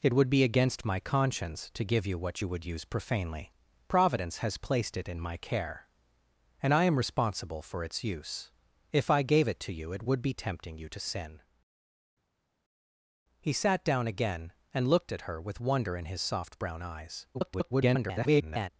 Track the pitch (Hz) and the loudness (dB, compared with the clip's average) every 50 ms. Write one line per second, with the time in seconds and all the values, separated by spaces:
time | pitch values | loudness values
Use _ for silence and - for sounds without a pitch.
0 | - 139 120 135 135 127 139 135 135 120 107 127 127 131 - - - 110 95 92 | 4 4 6 6 4 6 6 6 6 6 6 4 4 4 0 -2 -2 -2 -2 -2
1 | - - - 135 135 131 - - 95 85 78 - - - _ - 113 92 117 113 | -2 0 2 2 2 2 0 -2 -6 -6 -6 -8 -12 -12 _ -6 -2 2 2 2
2 | 87 101 92 85 87 90 - - 107 87 90 85 85 90 82 80 - _ - 107 | 2 0 -2 -2 -2 -4 -2 -2 -2 -2 -2 -4 -4 -4 -6 -6 -6 _ -6 -6
3 | - - 127 104 90 82 80 78 78 - _ _ _ _ _ _ _ _ - 180 | -2 0 -2 -2 0 -2 -4 -8 -10 -12 _ _ _ _ _ _ _ _ 4 4
4 | 185 180 135 101 90 85 - - - 110 - - - - 139 123 107 - - 92 | 4 4 4 0 -2 -4 -4 -4 -4 -4 -4 -6 -4 0 0 0 0 -2 -4 -6
5 | 87 - 87 85 85 85 85 - - - 120 107 87 76 - - - _ _ _ | -6 -4 -6 -4 -4 -4 -6 -8 -6 -4 -2 -2 -2 -4 -8 -12 -16 _ _ _
6 | _ _ _ _ _ _ _ _ _ _ _ _ - 135 143 160 180 185 156 127 | _ _ _ _ _ _ _ _ _ _ _ _ 2 2 4 4 4 4 4 2
7 | 117 - - - 120 110 95 - - 80 82 78 - - - 90 82 82 - - | 2 0 0 0 0 0 0 -4 -8 -8 -8 -10 -8 -8 -6 -6 -6 -6 -6 -4
8 | - 113 90 76 69 - - - - - _ _ _ _ _ _ _ _ - 147 | -4 -4 -4 -4 -6 -10 -12 -12 -12 -16 _ _ _ _ _ _ _ _ 0 0
9 | - - 151 143 139 120 151 156 147 117 92 _ - - 92 80 78 82 92 101 | 4 4 2 2 4 4 6 6 6 4 0 _ -6 -8 -6 -6 -6 -6 -6 -4
10 | 110 120 135 127 120 139 127 - - 107 90 85 - 85 80 78 80 80 - - | 0 0 0 2 0 -2 -4 -2 -4 -4 -4 -4 -8 -12 -10 -10 -10 -10 -10 -8
11 | - - - 98 85 78 78 76 _ _ _ _ _ _ _ _ _ _ _ _ | -8 -6 -6 -6 -6 -8 -12 -18 _ _ _ _ _ _ _ _ _ _ _ _
12 | _ _ _ _ _ _ _ _ _ _ _ _ _ _ _ _ _ _ _ _ | _ _ _ _ _ _ _ _ _ _ _ _ _ _ _ _ _ _ _ _
13 | _ _ _ _ _ _ _ _ - 156 139 - - 202 190 180 _ 165 139 127 | _ _ _ _ _ _ _ _ -4 -2 -2 2 2 2 2 2 _ 0 2 2
14 | 117 113 95 92 120 104 90 80 82 87 _ _ _ _ - 135 127 127 156 175 | 0 -2 -2 0 -2 -2 -2 -4 -8 -12 _ _ _ _ -2 0 4 4 4 4
15 | - - 107 85 - - 85 80 85 101 98 - 117 127 139 131 113 95 87 87 | 4 -2 -8 -8 -6 -8 -8 -6 -6 -8 -8 -4 0 0 2 2 0 0 -2 -4
16 | 82 78 92 92 - - 117 95 85 - - _ 107 87 82 82 87 87 82 78 | -4 -6 -6 -4 -4 -2 -2 -4 -4 -6 -8 _ -6 -6 -6 -6 -8 -8 -8 -10
17 | 78 80 - - - _ _ 127 - - - 92 90 _ 120 135 131 123 127 139 | -12 -12 -14 -14 -16 _ _ -6 -6 -2 -2 -4 -2 _ 2 4 6 6 4 4
18 | 110 95 95 107 104 143 151 147 - 78 78 120 101 92 _ | 0 -2 -2 0 2 4 4 4 4 2 -4 -4 -4 -4 _